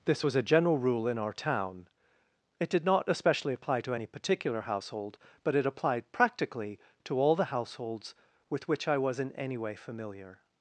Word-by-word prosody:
This 155 -1 +2
was 140 -3 +2
a 130 - +5
general 160 +3 +6
rule 125 -3 +1
in 120 -2 -1
our 105 -1 -3
town. 95 -3 -3 0.7
It 170 - 0
did 175 -3 +2
not 190 0 +4
especially 165 -5 +3
apply 125 0 -1
to 125 +1 -3
any 115 -2 -3
particular 115 - -1
household, 105 0 -5 0.3
but 155 -3 +1
it 140 -1 +4
applied 120 -3 -1
practically 115 - +1 0.3
to 135 -3 -2
all 150 +4 +6
the 195 - +2
households 120 -4 -6 0.4
with 140 +2 -5
which 155 +1 0
I 145 -2 +3
was 135 0 0
in 135 0 -3
any 130 -2 -5
way 110 -2 -5
familiar. 100 -6 -12
130 Hz, 185 wpm, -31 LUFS, 110-150 Hz, 0.7 s, general